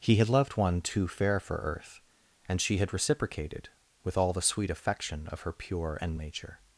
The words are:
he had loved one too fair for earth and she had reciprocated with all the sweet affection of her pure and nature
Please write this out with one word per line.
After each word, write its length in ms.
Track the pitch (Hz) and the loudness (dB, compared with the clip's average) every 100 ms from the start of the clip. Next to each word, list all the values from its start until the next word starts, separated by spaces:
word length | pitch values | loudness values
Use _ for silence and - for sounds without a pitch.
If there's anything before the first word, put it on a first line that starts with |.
he 140 | - | 6
had 140 | 107 110 | 6 6
loved 280 | 131 139 - | 4 2 2
one 240 | 95 87 | 2 2
too 260 | - 104 92 | 0 0 0
fair 340 | - 101 101 | 2 2 2
for 180 | - 82 | -2 -4
earth 420 | - - - - _ _ _ _ - | -4 -6 -10 -20 _ _ _ _ -4
and 140 | 92 | -2
she 160 | - 98 | 2 2
had 160 | 98 | 2
reciprocated 720 | 92 - 151 117 - 76 - - _ _ _ | 0 0 0 0 -4 -8 -8 -14 _ _ _
with 140 | 92 95 | -2 2
all 160 | 92 | 2
the 80 | 90 | 2
sweet 300 | - - 98 | 0 0 -2
affection 580 | 85 - 101 - 76 80 | -2 -2 -2 -4 -8 -8
of 140 | - | -8
her 100 | 85 | -8
pure 460 | - - 90 82 76 | -8 -6 -4 -4 -4
and 160 | 82 | -4
nature 440 | 78 78 - - - - | -4 -6 -10 -12 -16 -20